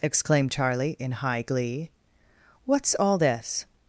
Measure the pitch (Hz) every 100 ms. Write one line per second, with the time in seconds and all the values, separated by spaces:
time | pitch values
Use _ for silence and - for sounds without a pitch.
0 | 151 - - 151 135 - 131 127 143 -
1 | 131 120 139 120 117 131 120 127 160 _
2 | _ _ _ _ _ _ - 277 - -
3 | 202 196 151 117 - - - _